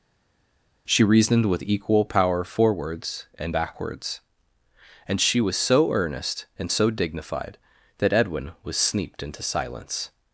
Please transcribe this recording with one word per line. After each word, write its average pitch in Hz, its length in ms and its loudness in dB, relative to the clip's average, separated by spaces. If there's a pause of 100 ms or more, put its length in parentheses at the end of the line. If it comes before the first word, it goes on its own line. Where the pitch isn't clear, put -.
(880)
She - 140 4
reasoned 110 440 6
with 90 180 0
equal 104 400 2
power 90 400 2
forwards 82 800 -2 (100)
and 80 160 -4
backwards. - 720 -6 (880)
And 98 100 0
she - 220 2
was 101 180 2
so 151 360 2
earnest 82 540 -4 (120)
and 90 140 -4
so 110 180 2
dignified 80 680 -6 (400)
that 98 160 2
Edwin 82 380 0 (120)
was 78 140 -6
sneaped - 440 -2
into 73 200 -10
silence. - 680 -6 (240)